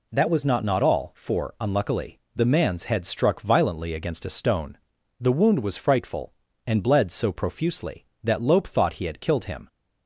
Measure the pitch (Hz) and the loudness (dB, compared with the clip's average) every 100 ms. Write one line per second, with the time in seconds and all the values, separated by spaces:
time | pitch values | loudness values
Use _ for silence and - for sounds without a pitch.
0 | _ 117 170 160 135 120 104 98 147 87 | _ -2 2 2 2 0 0 2 2 2
1 | 67 _ - 95 71 _ 104 98 - 107 | -2 _ -2 -2 -2 _ -2 -2 0 -4
2 | 67 - _ - 120 151 135 87 - 107 | -4 -14 _ 0 2 4 2 -2 -2 -4
3 | 85 - 117 - 101 135 135 80 85 80 | -4 0 0 0 2 2 2 -2 -6 -6
4 | 87 82 - - 127 95 71 - _ _ | -6 -6 -4 -2 0 -2 -4 -14 _ _
5 | _ _ 123 135 220 180 101 - - 131 | _ _ 0 4 4 2 0 -2 2 2
6 | - 78 65 _ _ _ - 110 101 143 | 0 -10 -10 _ _ _ -2 0 4 2
7 | 98 - 110 - 90 - 165 - 85 - | 2 0 -2 -2 -6 -2 -4 -4 -8 -12
8 | _ _ 110 98 120 180 - - 87 - | _ _ -2 0 2 2 2 0 0 0
9 | 87 76 - 139 - 69 - _ _ _ | -6 -4 -2 -2 -2 -10 -12 _ _ _